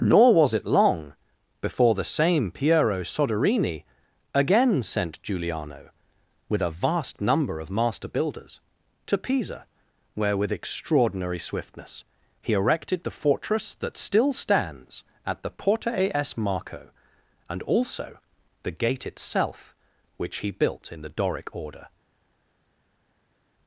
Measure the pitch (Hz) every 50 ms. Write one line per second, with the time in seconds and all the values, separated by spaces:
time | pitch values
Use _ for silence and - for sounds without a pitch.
0 | - 104 135 190 233 262 208 165 151 123 113 104 - 98 123 180 220 190 104 82
1 | 76 71 - _ _ _ _ _ _ _ _ _ - 98 - - 123 117 107 95
2 | 92 - - - 151 175 180 156 113 87 - - 131 151 165 160 135 110 98 92
3 | 90 - - - 147 120 110 104 127 185 247 240 147 92 82 76 - _ _ _
4 | _ _ _ _ _ _ - 139 139 135 185 226 262 262 208 135 110 - - 110
5 | 90 82 78 - - - 98 87 85 85 82 78 76 76 71 69 73 73 _ _
6 | _ _ _ _ _ _ _ _ _ _ 107 95 87 85 80 85 104 139 170 170
7 | 139 - - - 101 110 135 160 147 98 82 78 80 78 95 110 117 120 113 -
8 | - - - 135 156 156 117 - - - - - _ _ _ _ _ _ _ _
9 | _ - 202 190 - - 269 269 185 - 73 - - _ _ _ _ _ _ _
10 | _ _ _ 104 104 104 101 98 101 95 104 95 - - - - - - 160 139
11 | 120 110 92 95 92 90 90 87 - - - 92 73 - - - - - - -
12 | - _ _ _ _ _ _ _ _ - 107 98 98 117 131 131 - - 185 170
13 | - 117 - - - 147 127 - - - 208 220 - - - _ - 85 _ -
14 | - - - 214 254 285 269 - - - 208 160 98 82 73 65 64 _ - -
15 | _ _ _ _ _ 98 92 - - 90 - - - - 110 - - - 123 -
16 | 95 98 - 143 143 - - 120 107 101 95 90 90 - - 71 67 62 _ _
17 | _ _ _ _ _ _ _ _ _ _ 87 92 - - 165 233 254 - - -
18 | - - - - _ _ _ _ _ _ _ _ - 95 82 - 117 117 131 127
19 | - 90 - - - - - 202 147 90 - - - - _ _ _ _ _ _
20 | _ _ _ - 87 87 - - - 104 98 _ 156 120 67 - - - 85 80
21 | 76 76 - - 98 92 82 71 - - - 95 78 76 71 69 - - _ _
22 | _ _ _ _ _ _ _ _ _ _ _ _ _ _ _ _ _ _ _ _
23 | _ _ _ _ _ _ _ _ _ _ _ _ _